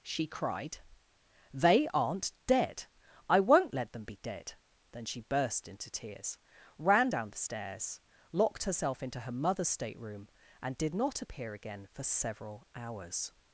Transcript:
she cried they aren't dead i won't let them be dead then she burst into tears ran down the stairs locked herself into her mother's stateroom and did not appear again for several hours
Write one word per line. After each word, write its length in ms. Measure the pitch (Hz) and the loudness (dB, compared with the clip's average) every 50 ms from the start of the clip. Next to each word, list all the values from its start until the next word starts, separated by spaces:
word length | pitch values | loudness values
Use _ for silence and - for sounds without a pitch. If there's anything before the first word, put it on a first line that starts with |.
| _ | _
she 220 | - - - 160 | -6 -2 -2 -2
cried 540 | 156 - - 165 123 92 95 113 160 - - - - - - _ _ _ _ _ _ _ _ - _ - | -2 -2 -2 -2 0 0 -2 -4 -6 -8 -12 -14 -20 -20 -20 _ _ _ _ _ _ _ _ -20 _ -2
they 340 | 135 165 170 185 254 302 - - | 4 8 8 8 8 6 4 2
aren't 380 | 147 123 117 170 196 - - _ _ _ | 2 2 2 0 -2 -4 -6 _ _ _
dead 380 | - 254 262 156 92 - - - - _ - _ - - - - - | 4 4 4 4 0 -2 -12 -14 -16 _ -20 _ -20 -20 -18 2 4
i 100 | 165 196 | 6 6
won't 340 | 190 208 285 349 370 247 151 | 8 8 8 8 8 4 -2
let 200 | 135 120 - - | -4 -4 -4 -6
them 100 | 117 107 | -12 -10
be 140 | - 104 _ - | -10 -12 _ -8
dead 300 | 117 101 87 - - - _ _ _ _ _ _ _ - | -8 -8 -8 -10 -12 -14 _ _ _ _ _ _ _ -14
then 120 | 123 117 | -10 -10
she 160 | - - 123 | -8 -8 -10
burst 460 | 110 _ 135 143 139 117 - - - | -4 _ 2 2 2 2 -2 -6 -8
into 240 | - 95 - - - | -10 -14 -12 -12 -10
tears 460 | - - - 110 101 - - - - _ _ _ - - - - _ - | -10 -8 -8 -10 -10 -8 -8 -10 -10 _ _ _ -20 -20 -20 -20 _ -2
ran 320 | 151 180 202 220 254 262 | 4 6 6 6 6 4
down 220 | 180 127 113 104 | 2 0 -2 -4
the 60 | - | -8
stairs 600 | - - - 123 110 101 98 95 98 - - - - _ _ _ _ _ _ | -10 -6 -6 -6 -6 -6 -6 -6 -8 -8 -10 -10 -12 _ _ _ _ _ _
locked 320 | - 170 220 - - - - | 2 2 2 2 2 -4 -4
herself 400 | 196 175 - 170 139 131 - 135 | -4 -2 0 0 -2 -2 -2 -6
into 180 | 127 - 127 | -8 -8 -8
her 100 | 110 127 | -8 -6
mother's 360 | 123 123 147 175 190 - 175 | -4 0 0 0 0 0 -2
stateroom 640 | - - - 127 110 - - 117 107 104 101 101 - _ _ - - - - | -2 -2 -4 -6 -8 -8 -8 -10 -10 -10 -10 -12 -16 _ _ -20 -20 -16 -8
and 160 | - 131 131 | -8 -8 -4
did 160 | - 160 156 160 | -2 -2 -2 0
not 280 | 190 247 285 - - | 0 0 0 -2 -4
appear 320 | - - - - 123 113 104 | -10 -8 -8 -8 -8 -8 -8
again 340 | 104 - 110 101 101 101 - _ | -10 -10 -10 -10 -10 -12 -14 _
for 100 | - - | -8 -6
several 600 | - - - - 117 107 - 113 107 104 107 - _ _ | -4 -4 -2 -2 -4 -4 -6 -10 -12 -12 -12 -16 _ _
hours 580 | 123 120 117 113 104 90 90 92 - - - _ _ _ _ | -10 -10 -8 -8 -8 -8 -8 -8 -8 -8 -8 _ _ _ _